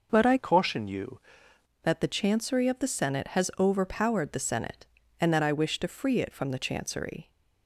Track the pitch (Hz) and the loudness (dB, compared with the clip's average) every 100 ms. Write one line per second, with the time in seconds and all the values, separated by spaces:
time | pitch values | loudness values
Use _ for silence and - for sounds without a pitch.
0 | _ 220 233 262 - 170 - 127 104 95 | _ 4 6 2 4 4 4 -4 -4 -6
1 | 104 - _ - - _ _ _ - 160 | -6 -12 _ -20 -20 _ _ _ -2 0
2 | 160 - 202 220 - 254 254 254 269 - | -2 0 0 0 0 0 0 0 -4 -2
3 | 139 135 - 185 180 - 190 196 185 - | -2 -2 -2 -2 -2 2 2 2 -2 0
4 | 220 214 147 127 - 117 - - - _ | 0 0 -4 -4 -4 -4 -4 -12 -20 _
5 | _ _ 170 160 151 147 156 - 175 - | _ _ 2 4 2 2 -2 -2 -6 -4
6 | 269 226 117 - 139 127 - 135 - - | -2 0 -2 -2 -2 -2 -4 -4 -4 -6
7 | - - - _ _ _ | -6 -8 -16 _ _ _